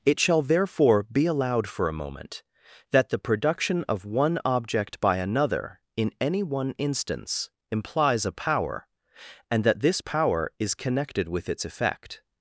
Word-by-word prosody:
It 145 +1 +4
shall 165 -3 +5
therefore 160 - +4
be 125 +8 +1
allowed 130 -9 0
for 105 - -2
a 80 - -3
moment, 70 -3 -10 0.5
that - - +5
the - - -1
production 165 - 0
of 105 -3 -3
one 140 +10 +1
object 115 -5 -1
by 100 -3 +4
another 110 +11 -1 0.2
in 110 -1 0
any 180 +10 +1
one 135 -6 -3
instance 140 -2 -2 0.2
implies 115 +1 +1
a 95 - -1
power; - - -2 0.6
and 115 -2 +2
that 115 - +4
this 165 +6 +3
power 155 - 0
is 105 -3 0
connected 130 - -2
with 85 0 -5
its - - -3
effect. - - -4
125 Hz, 155 wpm, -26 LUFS, 105-150 Hz, 0.6 s, shall